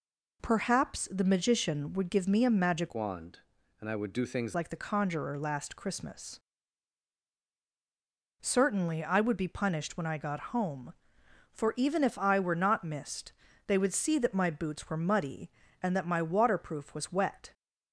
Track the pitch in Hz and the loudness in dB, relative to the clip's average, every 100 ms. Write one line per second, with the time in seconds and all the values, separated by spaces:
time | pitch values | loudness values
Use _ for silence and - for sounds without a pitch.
0 | _ _ _ _ - 226 - 247 294 - | _ _ _ _ 0 0 4 2 2 -4
1 | - 190 190 190 202 233 - 147 147 180 | -6 0 4 4 4 2 2 -2 -4 -4
2 | 180 202 180 208 247 208 180 160 170 113 | 0 0 2 4 4 4 2 0 -2 -2
3 | 107 90 82 - _ _ _ _ 107 107 | -4 -4 -10 -18 _ _ _ _ -4 -4
4 | 104 127 123 127 113 170 160 160 - 208 | -2 -2 -2 -2 -2 -4 -6 -8 -2 0
5 | 196 165 143 143 151 147 - - 196 - | 0 0 -4 -4 -4 -4 -6 -8 -8 -8
6 | - - - - _ _ _ _ _ _ | -10 -12 -14 -16 _ _ _ _ _ _
7 | _ _ _ _ _ _ _ _ _ _ | _ _ _ _ _ _ _ _ _ _
8 | _ _ _ _ - 247 277 202 170 160 | _ _ _ _ 0 4 4 2 -2 -2
9 | 156 190 220 190 185 - 196 160 - - | 2 2 2 0 -2 -2 -2 -2 -4 -6
10 | 160 156 147 143 - 240 190 139 127 - | -4 -4 -4 -6 -4 -2 -2 -4 -12 -18
11 | _ _ _ - _ - - - 277 311 | _ _ _ -20 _ -2 0 2 0 2
12 | 262 - 196 196 180 170 190 220 165 147 | 2 2 2 4 2 2 2 2 -2 -8
13 | - - - _ - _ - 196 190 - | -8 -12 -12 _ -20 _ 0 2 2 0
14 | - 311 233 190 180 151 160 151 - 160 | 0 2 2 2 0 0 -6 -6 -6 -2
15 | 170 208 139 - 165 _ - _ 180 185 | 2 2 0 -8 -14 _ -20 _ 0 0
16 | 165 170 160 190 240 180 - 151 - 151 | 0 0 2 4 4 2 -2 -10 -8 -10
17 | - 180 190 - - _ _ _ _ | -4 0 0 -4 -20 _ _ _ _